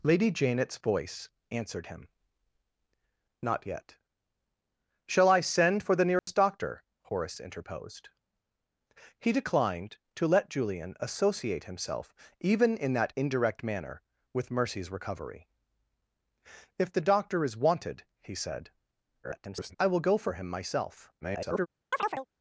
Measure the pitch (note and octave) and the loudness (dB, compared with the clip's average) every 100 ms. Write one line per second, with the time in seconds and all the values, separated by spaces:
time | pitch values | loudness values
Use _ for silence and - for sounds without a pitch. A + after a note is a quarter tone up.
0 | D3 F3 A3 E3 C3 B2 B2+ - A#2+ F#2+ | 4 4 4 2 0 2 -2 -2 0 0
1 | - - - _ _ A#2 G#2+ G2 F2+ D#2+ | -2 -12 -16 _ _ -8 -6 -8 -10 -16
2 | - _ _ _ _ _ _ _ _ _ | -18 _ _ _ _ _ _ _ _ _
3 | _ _ _ _ B2 A2 - E2+ - _ | _ _ _ _ -4 -4 -4 -10 -12 _
4 | _ _ _ _ _ _ _ _ _ _ | _ _ _ _ _ _ _ _ _ _
5 | - F#3+ F#3 F#3 E3 - E3+ G#3 - F3+ | 0 6 8 6 4 4 4 4 2 4
6 | F3+ F3+ - - G3 - D2+ - _ _ | 4 2 2 2 2 2 -8 -8 _ _
7 | - F#2+ E2 - F#2 F2 E2 - - - | -6 -4 -4 -8 -12 -12 -10 -10 -10 -18
8 | - _ _ _ _ _ _ _ _ - | -20 _ _ _ _ _ _ _ _ -20
9 | - _ A#3 A#3+ - D#3 A2 F2 G2+ - | -20 _ 0 0 2 2 2 -2 -10 -16
10 | _ - E3 F#3 - C#3+ A2 F2+ F2 - | _ -2 4 4 4 -2 -2 -2 -8 -8
11 | - - G3+ G3 A#2 D#2+ - F2+ - A#1+ | -8 2 0 2 -4 -4 -6 -10 -6 -6
12 | - _ - _ F3+ G#3+ A#3 A3 C3+ B2+ | -8 _ -20 _ 0 4 2 2 0 0
13 | A2 - C#3 B2+ A#2 - A2+ G2+ C#2+ C2+ | 0 -2 -2 2 0 0 -4 -4 -6 -12
14 | _ _ _ B2+ - B2 A#2+ G2+ F2 F#2+ | _ _ _ -6 -4 -2 -2 -4 -8 -8
15 | - F#2+ C2+ B1 _ _ _ _ _ _ | -8 -8 -10 -12 _ _ _ _ _ _
16 | _ _ _ _ - - - - F3+ F#3 | _ _ _ _ -20 -20 -20 -4 0 2
17 | E3 G3+ G3 F3 C#3+ A2 C#3+ F3 F2+ C2 | 4 2 2 -2 -2 2 2 2 -4 -10
18 | _ _ - F#2+ F2+ C2 - _ _ _ | _ _ -12 -8 -6 -8 -10 _ _ _
19 | _ _ - - G2+ F#2+ - - F#3+ F3+ | _ _ -12 -10 -10 -10 -12 -2 0 2
20 | F3 G#3+ - E2+ F#2 F2+ F#2+ C#3+ - - | 2 0 0 -6 -6 -6 -4 -4 -4 -10
21 | - _ E2 G2 - - F3+ _ _ C5+ | -20 _ -6 -6 -4 -4 -4 _ _ -4
22 | G#4 - C5+ _ | -2 -4 -8 _